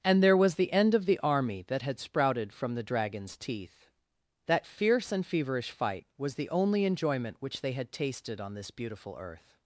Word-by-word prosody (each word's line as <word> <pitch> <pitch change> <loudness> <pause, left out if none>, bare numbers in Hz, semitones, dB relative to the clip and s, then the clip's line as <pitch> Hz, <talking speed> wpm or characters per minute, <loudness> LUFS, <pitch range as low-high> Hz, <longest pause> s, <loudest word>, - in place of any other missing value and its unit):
And 190 0 +6
there 190 0 +9
was 190 -3 +5
the 185 +1 +1
end 210 +4 +6
of 215 -5 +2
the 195 -2 +3
army 135 -10 +1
that 130 +6 -3
had 135 -1 -4
sprouted 130 -8 0
from 125 +1 -5
the 120 -1 -4
dragon's 105 -4 -4
teeth. 105 -9 -9 0.6
That 165 0 +3
fierce 225 +1 +2
and 190 -2 0
feverish 145 - -2
fight - - -4
was 140 -2 -4
the 145 - -5
only 195 +4 +2
enjoyment 145 - -1
which 135 0 -7
they 135 -1 -3
had 130 -2 -6
tasted 125 -7 -5
on 100 0 -9
this 100 -2 -10
beautiful 115 -4 -10
earth. 90 -3 -15
135 Hz, 200 wpm, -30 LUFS, 115-185 Hz, 0.6 s, there